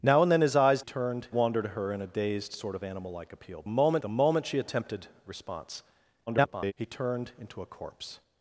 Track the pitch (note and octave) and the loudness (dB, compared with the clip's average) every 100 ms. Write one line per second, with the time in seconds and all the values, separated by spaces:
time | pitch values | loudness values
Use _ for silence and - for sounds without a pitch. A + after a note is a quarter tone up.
0 | B2+ D3 F3 E3 D3+ C#3+ C3+ C#3 - C3+ | 6 6 8 6 6 6 6 4 0 -6
1 | B2 B2 - A#2+ A#2 A2+ G#2 F#2+ G2 G2+ | -4 -4 -4 0 2 0 -2 -4 -4 -4
2 | F#2+ G#2+ G#2 G2+ - - G#2 F#2+ G2 F#2+ | -6 -2 -2 -2 -6 -10 -8 -6 -6 -8
3 | F#2 F2 E2 - - E2+ G#2 A#2 D3+ D#3+ | -10 -10 -12 -18 -14 -12 -4 2 2 2
4 | G#2+ A2+ D3 D#3+ D3 C#3+ A#2+ B2 - G2+ | -2 2 2 2 0 -4 -2 -6 -4 -10
5 | - _ - F#2 - E2+ - - _ _ | -10 _ -16 -14 -10 -10 -10 -16 _ _
6 | _ _ - A2+ C#3+ G2+ G2 - A2+ - | _ _ -4 0 0 -2 -6 -6 -12 -6
7 | B2+ B2 B2 - A2 - - - D#2 _ | -4 -4 -8 -12 -16 -12 -14 -12 -14 _
8 | - - _ _ | -18 -18 _ _